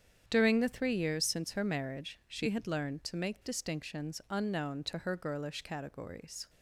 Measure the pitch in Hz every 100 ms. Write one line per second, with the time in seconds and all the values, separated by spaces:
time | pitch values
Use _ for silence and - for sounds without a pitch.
0 | - - - 226 220 226 240 - 254 214
1 | 160 156 - 165 165 - 202 147 135 135
2 | 156 - _ - 226 208 185 156 143 143
3 | - 175 185 208 - 247 - 156 - 151
4 | 151 160 - 202 214 180 147 139 151 170
5 | 180 180 156 147 147 - - 151 139 -
6 | - 85 - - - -